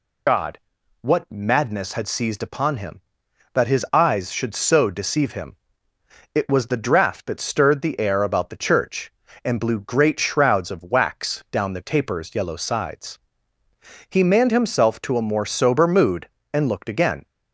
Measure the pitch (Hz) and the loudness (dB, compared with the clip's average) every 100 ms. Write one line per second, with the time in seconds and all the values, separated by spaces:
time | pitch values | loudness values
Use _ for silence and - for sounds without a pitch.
0 | _ _ - 113 78 - _ _ _ _ | _ _ 0 0 -2 -10 _ _ _ _
1 | 120 170 - 101 104 131 131 104 95 - | 0 0 0 -6 0 0 0 -6 -6 -6
2 | 110 - 117 107 110 - 143 127 92 90 | -6 -4 -4 -4 -8 -4 -4 -4 -10 -14
3 | _ _ _ _ _ 127 113 131 - 147 | _ _ _ _ _ 0 2 0 2 2
4 | 165 104 90 - 120 - - 160 113 92 | 2 0 -4 -8 -6 -4 2 2 2 -2
5 | 98 151 131 101 78 _ _ _ _ _ | -4 -2 -2 -4 -12 _ _ _ _ _
6 | _ - _ 156 - 139 117 123 117 165 | _ -20 _ -2 2 0 0 -4 2 4
7 | 151 - - 107 - - 143 147 165 - | 2 -4 -10 -8 -4 2 4 4 -2 -2
8 | 107 98 101 95 87 87 - 156 65 - | 0 0 0 0 -2 -8 0 0 0 -10
9 | - _ _ - 127 120 113 113 101 123 | -14 _ _ -10 -6 -2 -2 -4 -2 2
10 | 156 151 - - 139 101 92 92 90 127 | 2 2 -2 2 4 2 -2 -12 -2 0
11 | 98 - - - _ 113 98 95 - 156 | 0 -4 -10 -10 _ -4 -4 -6 -2 -2
12 | 135 90 80 - 90 80 - 117 85 - | -2 -6 -4 -4 -4 -6 -4 -4 -4 -10
13 | - - _ _ _ _ _ _ - - | -16 -18 _ _ _ _ _ _ -20 -20
14 | - 190 180 208 254 226 233 - 113 - | -2 2 4 4 4 2 0 2 2 2
15 | - 120 110 107 104 - 127 127 170 190 | -4 -2 0 -2 -2 2 2 4 4 4
16 | 123 87 - _ _ 147 143 98 - 107 | 2 0 -8 _ _ -2 0 -2 -4 -2
17 | 170 69 - _ _ | -2 -2 -12 _ _